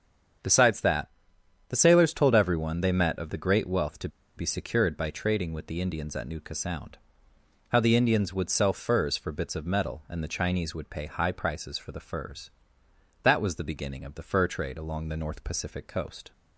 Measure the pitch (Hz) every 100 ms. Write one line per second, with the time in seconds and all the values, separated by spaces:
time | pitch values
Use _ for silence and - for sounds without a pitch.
0 | _ _ _ _ - - 123 104 95 78
1 | - _ _ _ _ _ _ 120 165 175
2 | 165 - 139 110 92 82 80 82 92 90
3 | 85 - 80 78 92 101 - 92 76 -
4 | 82 _ _ - 82 - - 117 95 76
5 | 78 - 107 107 85 80 - 82 92 78
6 | 73 69 60 80 - 80 - 82 67 -
7 | _ _ _ _ _ _ _ 120 113 117
8 | 120 110 98 95 92 - 101 - - 120
9 | 73 - - 76 85 82 80 101 76 65
10 | - 85 78 - 90 90 80 80 76 -
11 | 76 - 85 - 82 76 - - - 76
12 | - 78 64 67 - _ _ _ _ _
13 | _ _ 127 147 101 78 78 73 71 67
14 | 67 69 - 95 90 - 69 65 80 78
15 | 80 80 78 76 - - - - - 95
16 | - - - _ _